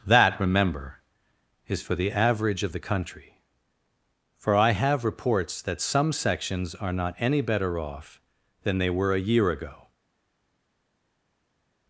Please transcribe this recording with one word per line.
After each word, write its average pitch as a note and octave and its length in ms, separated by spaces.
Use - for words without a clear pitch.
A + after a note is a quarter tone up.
That, G2+ 340
remember, F2+ 560
is G2 160
for - 100
the F2+ 180
average G#2+ 520
of F#2 100
the F2+ 80
country, - 640
for G#2 180
I G#2+ 160
have B2+ 320
reports G#2+ 580
that F2+ 200
some D3 320
sections F#2 600
are F#2+ 200
not F2+ 260
any C#3 220
better F#2+ 360
off D2+ 440
than F#2+ 140
they F#2 120
were F#2+ 240
a F#2+ 60
year G#2 300
ago. D2+ 380